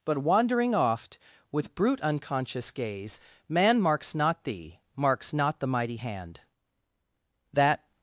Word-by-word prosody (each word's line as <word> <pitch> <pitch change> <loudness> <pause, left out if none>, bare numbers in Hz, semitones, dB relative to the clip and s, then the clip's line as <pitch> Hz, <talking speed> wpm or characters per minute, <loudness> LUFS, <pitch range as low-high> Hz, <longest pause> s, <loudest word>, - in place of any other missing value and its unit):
But 155 -2 -1
wandering 240 - +3
oft, 115 - 0 0.3
with 150 0 -4
brute 255 +8 +1
unconscious 130 -5 -3
gaze, 105 -5 -7 0.3
Man 195 +9 +5
marks 155 -5 0
not 155 +2 +1
thee, 85 - -9 0.2
marks 135 -1 0
not 150 0 0
the 135 - -3
mighty 120 -2 -1
hand. 100 -8 -9 1.1
That 145 +1 +4
140 Hz, 125 wpm, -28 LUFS, 120-160 Hz, 1.1 s, Man